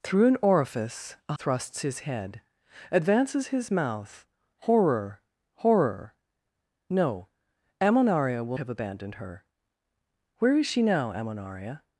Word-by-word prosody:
Through 200 +5 +5
an 260 0 +5
orifice 135 - +1
a - - -2
thrusts 130 -3 -4
his 140 -4 -4
head, 115 -6 -8 0.5
advances 245 - +2
his 255 -4 -3
mouth... 120 - -4 0.3
horror! 120 - +2 0.3
horror!": 170 - +2 0.7
"No: 140 - -1 0.5
Ammonaria 190 - +3
will 125 +2 -6
have 130 -1 -8
abandoned 100 -4 -8
her! 90 0 -14 0.9
Where 250 +5 +4
is 305 -1 +3
she 245 - 0
now, 175 - +1
Ammonaria? 105 +4 -10
135 Hz, 115 wpm, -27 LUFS, -, 0.9 s, Through